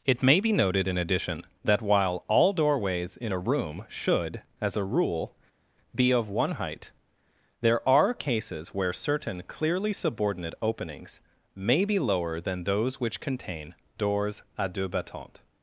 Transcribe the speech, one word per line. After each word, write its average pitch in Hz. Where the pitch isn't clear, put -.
It 127
may 139
be 220
noted 95
in 92
addition 87
that 104
while 98
all 151
doorways 107
in 110
a 92
room 98
should, 90
as 104
a 101
rule, 101
be 123
of 117
one 123
height, 80
there 117
are 160
cases 104
where 92
certain 113
clearly 185
subordinate 101
openings 82
may 120
be 202
lower 87
than 90
those 107
which 117
contain 82
doors 104
à 98
deux 95
battants. -